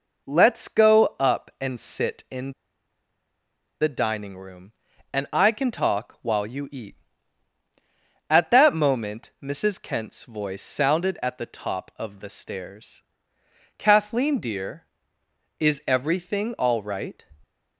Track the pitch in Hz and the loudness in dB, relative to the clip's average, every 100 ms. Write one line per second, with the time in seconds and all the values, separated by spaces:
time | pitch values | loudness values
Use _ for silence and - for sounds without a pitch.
0 | _ _ - 151 220 - - - 214 220 | _ _ -4 4 4 4 0 4 6 6
1 | 220 - 135 113 - _ 135 123 - - | 4 2 0 0 -6 _ -6 -4 -4 -2
2 | 113 - - 127 135 135 _ _ _ _ | -2 -4 -12 -8 -8 -12 _ _ _ _
3 | _ _ _ _ _ _ _ _ 156 131 | _ _ _ _ _ _ _ _ -4 0
4 | 113 107 101 95 95 90 95 _ _ _ | -2 -2 -8 -12 -14 -16 -20 _ _ _
5 | _ 135 139 151 202 220 262 180 131 104 | _ -6 -2 2 2 2 -4 0 0 0
6 | - - 117 107 107 131 143 135 104 - | -4 -8 -2 0 -2 -8 -8 -10 -12 -18
7 | _ _ _ _ _ _ _ _ _ _ | _ _ _ _ _ _ _ _ _ _
8 | _ _ _ 160 165 247 294 170 143 127 | _ _ _ 4 6 6 6 4 2 2
9 | 104 110 - _ 139 143 214 190 - 127 | -2 -8 -14 _ -6 0 0 -2 -4 -6
10 | 110 - - 107 101 95 - - 139 160 | -4 -10 -8 -6 -6 -4 -2 0 2 2
11 | 185 180 127 - 117 - - 92 - - | -2 -4 -6 -6 -12 -8 -6 -6 -8 -10
12 | 110 98 101 - - 98 92 101 - - | -10 -10 -10 -10 -6 -8 -8 -14 -14 -14
13 | _ _ _ _ _ _ _ _ 214 208 | _ _ _ _ _ _ _ _ 4 4
14 | - 233 285 269 127 98 95 151 _ _ | 4 -2 0 0 -2 -4 -6 -10 _ _
15 | _ _ _ _ _ _ 151 143 - 131 | _ _ _ _ _ _ 0 0 0 0
16 | 139 180 - 202 220 - 127 117 104 98 | 0 -4 -2 -4 -4 -2 -2 -2 -4 -6
17 | 143 - _ - _ _ _ | -8 -12 _ -20 _ _ _